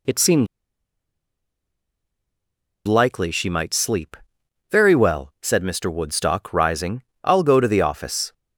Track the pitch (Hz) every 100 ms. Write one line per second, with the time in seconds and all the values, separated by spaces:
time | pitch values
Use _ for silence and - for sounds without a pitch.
0 | - - - 160 110 _ _ _ _ _
1 | _ _ _ _ _ _ _ _ _ _
2 | _ _ _ _ _ _ _ _ 104 110
3 | 127 - 85 - 95 85 82 - - 104
4 | 78 - - _ _ _ _ 214 208 160
5 | 104 76 65 _ - 104 92 87 92 82
6 | 78 - 85 90 - 87 80 80 90 120
7 | _ _ - 190 151 131 120 101 80 73
8 | - - - _ _